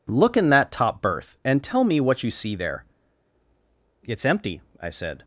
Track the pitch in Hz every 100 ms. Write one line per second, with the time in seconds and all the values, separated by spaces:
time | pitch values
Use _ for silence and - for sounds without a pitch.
0 | - 113 233 240 165 139 - - 117 -
1 | 101 82 - - 131 139 - 254 240 151
2 | 131 127 117 - 110 98 85 71 - _
3 | _ _ _ _ _ _ _ _ _ _
4 | - 110 135 202 104 80 _ _ 85 -
5 | 85 67